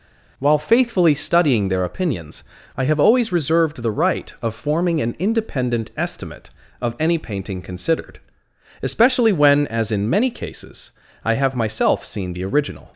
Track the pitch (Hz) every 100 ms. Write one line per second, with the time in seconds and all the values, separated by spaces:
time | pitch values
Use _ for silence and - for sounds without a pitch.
0 | _ _ _ _ 139 151 - 247 240 -
1 | 170 143 - 170 160 117 98 92 90 -
2 | 180 95 76 - - - - - 131 151
3 | 160 254 233 175 139 165 160 151 117 107
4 | 180 110 - - 113 - 143 156 180 165
5 | 117 120 196 226 - 135 127 117 110 -
6 | 170 - 82 71 - - - _ 120 120
7 | 160 160 - 98 95 92 90 90 - 160
8 | - - _ _ _ _ _ - 131 -
9 | 247 - 226 170 143 143 147 113 107 104
10 | 104 180 254 - 82 - - - - _
11 | _ _ 113 117 135 123 110 - 233 107
12 | - 107 92 90 95 135 143 78 71